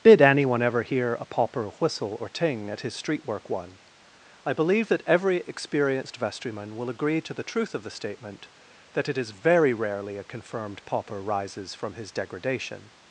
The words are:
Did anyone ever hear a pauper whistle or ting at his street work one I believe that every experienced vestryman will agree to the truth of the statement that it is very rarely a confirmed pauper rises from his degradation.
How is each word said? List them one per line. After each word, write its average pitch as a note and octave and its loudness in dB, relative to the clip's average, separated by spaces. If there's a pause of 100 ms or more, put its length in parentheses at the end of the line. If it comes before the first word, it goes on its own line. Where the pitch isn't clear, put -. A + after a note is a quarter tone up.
Did G#3+ 12
anyone C#3 6
ever A#2+ 2
hear B2 0
a A#2 -6
pauper A#2 -2 (120)
whistle A2 -2
or A2 -8
ting A#2 -4
at - -8
his A#2 -8
street - -6
work G#2+ -6
one F#2 -8 (680)
I C#3+ -2
believe F#3+ 2
that E3+ 0
every F3+ 2
experienced C3+ -2
vestryman G#2+ -6
will A#2+ -6
agree D3+ -2
to - -12
the B2+ -8
truth - -4
of A2+ -6
the G#2 -10
statement G2+ -12 (460)
that C#3+ -2
it C3+ -4
is A#2+ -4
very D3 4
rarely G2+ -4
a G2 -10
confirmed G#2+ -10
pauper G#2+ -6
rises G2 -6
from G#2+ -8
his G2+ -14
degradation. G#2 -6 (180)